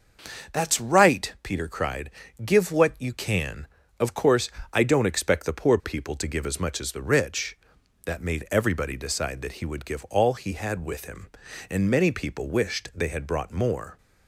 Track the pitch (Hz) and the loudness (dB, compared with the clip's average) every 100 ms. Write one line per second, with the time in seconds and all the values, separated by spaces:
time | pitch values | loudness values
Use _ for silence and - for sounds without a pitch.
0 | _ _ - - - 151 165 - 117 180 | _ _ -16 -16 -6 -2 0 0 6 8
1 | 196 104 - - - 90 80 - 73 67 | 8 6 -4 -10 -4 -4 -4 -4 -4 -4
2 | 73 - - - 113 208 180 160 160 - | -10 -14 -20 -14 2 4 4 4 4 4
3 | 127 - - 101 71 57 71 _ _ _ | -8 -6 -2 -2 -2 -8 -16 _ _ _
4 | 120 - 147 123 - - - 110 123 147 | -4 2 4 4 2 -8 -2 0 4 4
5 | 104 - - 85 - - 143 120 - 76 | 2 0 0 0 0 0 2 2 2 -8
6 | 71 73 78 78 71 - 85 - 78 71 | -6 -6 -4 -4 -4 -4 -4 -4 -8 -8
7 | 64 143 80 - - - _ _ _ _ | 2 2 2 -6 -8 -12 _ _ _ _
8 | - 82 87 80 - 104 117 78 71 65 | -8 -4 -2 -4 0 0 2 -2 -4 -6
9 | 69 - 71 67 67 - 78 73 - 73 | -6 -4 -4 -6 -10 -8 -8 -8 -8 -10
10 | - 101 117 127 98 87 107 104 76 71 | -2 2 2 0 -6 -6 -6 -6 -6 -8
11 | - 52 52 - - - - 95 98 131 | -10 -16 -18 -20 -18 -16 -4 0 4 4
12 | 180 - 71 - 69 107 98 - - - | 2 0 -6 -6 -2 -2 -2 -4 -10 -6
13 | 82 80 71 80 67 85 123 71 55 - | -4 -4 -4 -4 -4 -2 0 -2 -8 -18
14 | _ _ | _ _